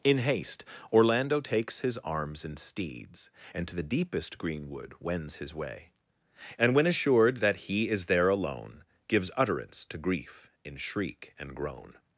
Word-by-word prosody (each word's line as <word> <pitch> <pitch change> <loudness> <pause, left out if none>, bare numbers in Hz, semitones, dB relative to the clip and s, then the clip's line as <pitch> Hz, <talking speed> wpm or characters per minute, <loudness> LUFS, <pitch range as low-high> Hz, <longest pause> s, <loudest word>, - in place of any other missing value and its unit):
In 140 -1 +6
haste, 135 +1 -1 0.3
Orlando 115 +6 +5
takes 110 -4 -1
his 125 -2 0
arms 80 -2 -3
and 75 -3 -9
steeds, - - -6 0.2
And 90 -1 -5
to - - -10
the 85 - -3
deepest 175 - -3
greenwood 75 -4 -7
wends 85 -3 -4
his - - -9
way. - - -9 0.6
And 120 +2 +5
when 150 +3 +6
assured 130 -7 +5
that 100 -4 +2
he 105 +4 0
is 100 -5 -1
there 90 +1 +5
alone, 90 -11 -2 0.2
Gives 95 -5 +2
utterance - - 0
to - - -10
grief 85 -1 -5
in 70 -1 -13
shriek 70 - -5
and 70 -3 -11
groan. 70 -3 -9
90 Hz, 160 wpm, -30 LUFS, 75-120 Hz, 0.6 s, In